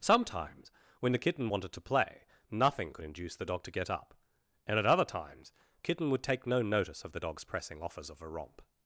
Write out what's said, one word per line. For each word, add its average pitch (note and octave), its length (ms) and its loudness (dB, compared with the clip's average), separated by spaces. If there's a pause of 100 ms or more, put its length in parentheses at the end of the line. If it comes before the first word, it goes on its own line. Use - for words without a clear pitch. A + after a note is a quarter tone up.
Sometimes, - 680 2 (280)
when B2 120 2
the B2 80 2
kitten B2+ 320 0
wanted F#2+ 240 -2
to F#2+ 80 -12
play, - 420 0 (260)
nothing G#2 440 2
could E2 100 -12
induce D#2+ 340 -8
the F#2 120 -8
dog F2+ 160 -2
to - 80 -12
get F#2 180 -2
up, - 260 -6 (520)
and G#2+ 100 2
at G#2 80 2
other D#3+ 200 6
times C#2+ 460 -10 (300)
kitten E3+ 300 0
would C3 100 2
take C3 240 -2
no B2 160 2
notice G2+ 420 0
of D#2+ 100 -12
the F#2 60 -6
dog's E2 260 -6
pressing D#2+ 360 -8
offers D#2+ 300 -8
of D#2 100 -16
a D#2+ 60 -12
romp. D#2+ 340 -10 (240)